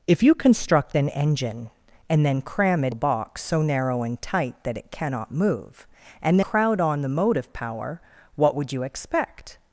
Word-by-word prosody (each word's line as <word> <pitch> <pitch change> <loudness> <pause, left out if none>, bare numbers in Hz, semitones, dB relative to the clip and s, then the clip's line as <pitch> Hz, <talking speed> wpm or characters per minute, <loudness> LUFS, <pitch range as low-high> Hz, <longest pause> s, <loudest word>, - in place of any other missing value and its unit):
"If 175 +5 +4
you 300 +5 +10
construct 200 - +3
an 145 -1 +3
engine, 125 -7 -2 0.4
and 155 -2 +4
then 135 -1 +1
cram 180 0 +1
it 130 -2 -2
a 125 - -5
box 115 -2 -2
so 165 -2 +1
narrow 130 -5 0
and 120 0 -5
tight 125 -1 -2
that 120 -4 -4
it - - -17
cannot 130 -8 -6
move, 180 - -2 0.4
and 175 +5 +4
crowd 215 0 +2
on 150 -3 +1
the 135 - -3
motive 165 - 0
power, 115 +7 -8 0.4
what 150 -1 +3
would 145 -3 -4
you 130 -1 -4
expect? 325 - -5
145 Hz, 180 wpm, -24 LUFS, 130-170 Hz, 0.4 s, you